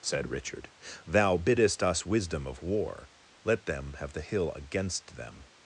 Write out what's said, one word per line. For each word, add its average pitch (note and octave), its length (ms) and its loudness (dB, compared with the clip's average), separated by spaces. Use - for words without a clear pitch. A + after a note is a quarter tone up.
Said C#2 280 -2
Richard: - 420 -8
"Thou F#2+ 320 6
biddest A2 460 4
us F2+ 220 2
wisdom F2 420 0
of B1+ 140 -10
war; F2 480 -4
let A2 240 0
them C#2+ 300 -4
have C#2+ 160 -8
the D#2+ 80 -6
hill E2 340 0
against F#2 640 -6
them." A#1+ 320 -14